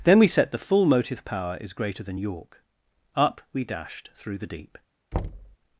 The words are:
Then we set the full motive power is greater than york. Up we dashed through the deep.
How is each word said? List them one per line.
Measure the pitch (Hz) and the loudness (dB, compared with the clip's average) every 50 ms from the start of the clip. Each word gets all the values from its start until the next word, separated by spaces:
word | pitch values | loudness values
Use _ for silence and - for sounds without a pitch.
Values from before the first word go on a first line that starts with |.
| - | 6
Then | 170 190 220 | 8 8 8
we | 220 | 8
set | 175 - 156 - - | 6 6 2 0 0
the | - | -2
full | 113 - - 190 202 196 | -10 -2 0 2 4 4
motive | 160 131 123 113 - 123 - _ | 4 4 4 2 -2 -8 -12 _
power | - - 95 92 87 90 85 | -10 -8 -6 -6 -6 -8 -8
is | - 98 - | -12 -14 -8
greater | - 113 104 95 - | -6 -6 -6 -6 -8
than | 104 98 92 | -10 -10 -8
york. | 92 101 104 90 82 - _ - _ _ _ _ _ _ _ _ _ _ _ _ | -6 -6 -6 -8 -8 -14 _ -20 _ _ _ _ _ _ _ _ _ _ _ _
Up | 139 143 - - - _ _ | 0 0 0 -2 -8 _ _
we | - 135 123 | -8 -8 -6
dashed | - 107 82 - - - - _ - _ | -6 -8 -10 -10 -12 -16 -18 _ -20 _
through | - - 110 101 | -14 -10 -10 -8
the | 95 104 | -8 -8
deep. | 87 87 78 76 _ _ - _ _ _ _ _ _ - - - - - - - - - _ _ _ _ | -10 -10 -12 -14 _ _ -20 _ _ _ _ _ _ -6 -6 -6 -6 -12 -16 -20 -20 -20 _ _ _ _